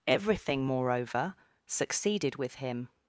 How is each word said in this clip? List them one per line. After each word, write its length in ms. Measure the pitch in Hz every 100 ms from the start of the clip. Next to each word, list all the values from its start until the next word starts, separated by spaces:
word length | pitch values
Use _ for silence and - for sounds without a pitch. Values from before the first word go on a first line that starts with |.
| -
Everything, 580 | 139 202 202 - 139
moreover, 720 | 135 131 127 123 123 120 170 - _ _ -
succeeded 720 | - - - 202 208 139 135
with 200 | 127 -
him. 340 | 135 120 127 _